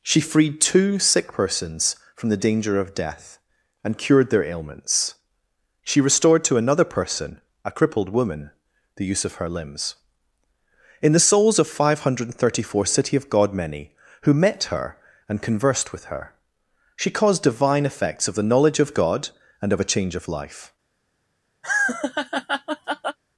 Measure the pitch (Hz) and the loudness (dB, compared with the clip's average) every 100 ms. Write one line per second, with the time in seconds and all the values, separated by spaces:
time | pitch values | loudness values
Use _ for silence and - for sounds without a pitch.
0 | - 160 151 160 156 151 - 190 196 196 | 2 0 2 2 2 0 2 4 2 0
1 | - 175 - - 95 - 85 80 - - | 0 0 -2 -4 -2 -2 -8 -4 -4 -6
2 | _ - 117 104 110 110 107 98 95 - | _ -6 -2 0 2 0 0 -2 -2 -6
3 | 80 - - - _ _ _ _ - 113 | -6 -8 -20 -20 _ _ _ _ -8 -6
4 | - 139 123 107 76 85 76 67 - - | 4 4 4 0 0 -8 -10 -14 -4 -4
5 | - - _ _ _ _ _ _ - 147 | -4 -10 _ _ _ _ _ _ 0 2
6 | 135 - 165 160 - 123 117 147 - - | 2 4 4 4 4 0 2 2 0 -2
7 | 90 - 71 73 _ _ 104 - 156 110 | -4 -6 -8 -12 _ _ -12 -2 0 0
8 | 92 110 117 76 73 _ _ _ _ - | -2 -2 -2 -6 -12 _ _ _ _ -8
9 | 95 98 98 - 87 85 73 71 - - | -4 -4 -6 -6 -6 -6 -10 -10 -10 -10
10 | _ _ _ _ _ _ _ _ _ _ | _ _ _ _ _ _ _ _ _ _
11 | 156 160 - 208 220 214 151 - 147 151 | 4 4 4 6 4 4 0 2 0 2
12 | 143 123 117 - 123 - 110 104 101 - | 0 -2 -6 0 0 0 -2 -2 0 0
13 | 135 139 - 107 101 98 80 73 73 _ | 0 -4 0 2 2 0 -6 -10 -14 _
14 | _ - 151 143 190 220 - 76 62 - | _ -2 2 4 2 0 -6 -4 -6 -12
15 | _ _ - 104 - 110 135 123 - 90 | _ _ -8 -6 -2 0 0 0 -6 -10
16 | - 71 - _ _ _ _ _ _ - | -10 -12 -12 _ _ _ _ _ _ -6
17 | 190 - 208 185 143 113 139 143 143 - | -6 2 2 4 0 2 0 2 -2 -2
18 | 85 - - 101 104 123 151 147 143 - | -6 -4 -4 -2 2 4 4 2 0 0
19 | 82 113 147 _ _ _ 101 95 95 110 | 0 0 -6 _ _ _ -2 -2 -2 -2
20 | 92 87 - 78 73 - - _ _ _ | -4 -6 -8 -8 -10 -16 -20 _ _ _
21 | _ _ _ _ _ _ - - - - | _ _ _ _ _ _ -4 -2 0 -2
22 | 277 302 269 285 - 285 - 302 - 294 | -6 -6 -6 -8 -6 -8 -6 -10 -8 -8
23 | - - _ | -8 -10 _